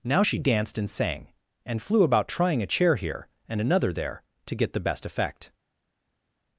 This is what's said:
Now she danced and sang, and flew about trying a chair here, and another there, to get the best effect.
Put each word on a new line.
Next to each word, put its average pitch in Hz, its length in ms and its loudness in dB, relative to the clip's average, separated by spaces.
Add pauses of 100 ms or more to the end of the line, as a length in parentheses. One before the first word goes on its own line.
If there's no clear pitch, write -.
Now 143 200 2
she 208 180 2
danced 117 400 0
and 104 100 -2
sang, - 440 -4 (340)
and 113 160 -4
flew 208 240 4
about 120 240 4
trying 170 340 0
a 98 40 0
chair 170 300 2
here, 82 340 -6 (180)
and 107 140 -2
another 131 320 2
there, 73 300 -6 (200)
to - 120 -6
get 110 180 0
the 90 120 -2
best 82 200 -2
effect. - 460 -4 (1080)